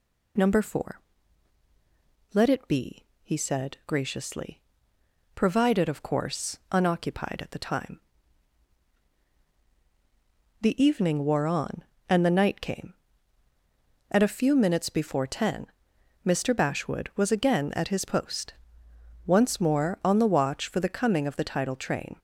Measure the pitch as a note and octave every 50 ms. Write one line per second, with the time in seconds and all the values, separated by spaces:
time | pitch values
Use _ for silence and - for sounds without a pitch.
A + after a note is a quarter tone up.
0 | _ _ _ _ _ _ _ - F#3+ G3 G3 G#3+ G#3 - - - - - - -
1 | _ _ _ _ _ _ _ _ _ _ _ _ _ _ _ _ _ _ _ _
2 | _ _ _ _ _ _ - G3 A3+ C4 C4+ - - _ D#3 C3+ - - - -
3 | _ _ _ _ _ - D#3+ D3+ - - D3 C3+ C3 C#3 - _ _ - D#3+ C#3+
4 | C3+ - - C3+ - - - - - - - _ _ _ _ _ _ _ _ _
5 | _ _ _ _ _ _ _ - G#3+ F#3 E3+ A3+ A#3+ B3 A#3 G3 E3 D#3 C#3+ -
6 | - - C#3+ C3 - C#3 - - - - - _ _ _ - F#3 F#3 F3 E3+ -
7 | - C#3+ - - - - - - E3+ - - - - - D3 B2 - - - _
8 | _ _ _ _ _ _ _ _ _ _ _ _ _ _ _ _ _ _ _ _
9 | _ _ _ _ _ _ _ _ _ _ _ _ _ _ _ _ _ _ _ _
10 | _ _ _ _ _ _ _ _ _ _ _ _ G#3+ A3 - - C4+ D4 D4 -
11 | F#3+ E3 D3+ D3 C#3+ D3 D3+ D3 D3 D#3+ F3 D#3+ C3+ - - - - _ _ _
12 | _ - F#3+ F3+ F3 F3 F3 F#3+ G3+ G3+ - - - - - - - - - _
13 | _ _ _ _ _ _ _ _ _ _ _ _ _ _ _ _ _ _ _ _
14 | _ _ - G3+ F#3+ E3+ - - B3 C4+ D4 C4+ A3 F3+ E3+ E3 - - - E3
15 | D3+ - - C#3 C3 C3+ - - F#3 F3+ C#3+ A2 - - _ _ _ _ _ _
16 | _ _ _ _ _ F#3+ F3 - - - A#3+ - E3 C#3+ - - - - C3+ -
17 | - - _ - G3+ G3+ A3 G#3 - C4+ B3 D3+ C#3 - - - E3 - G3+ F#3+
18 | - - - - - - - - - - - - - - - - - - - -
19 | - - - - - F3 F3+ G#3 B3 - - - F#3+ D#3 D3+ D3 D3 E3+ F#3+ -
20 | - F#3 G3+ G#3+ A#3 A3 F3+ D3 C3+ C3+ D3 - - - - F#3 F3 F3+ - -
21 | B3+ A#3 G3 D3+ C#3+ C#3+ - - D3+ - - C#3+ C3+ C3+ C3 C3 - - C#3+ A2+
22 | - - - _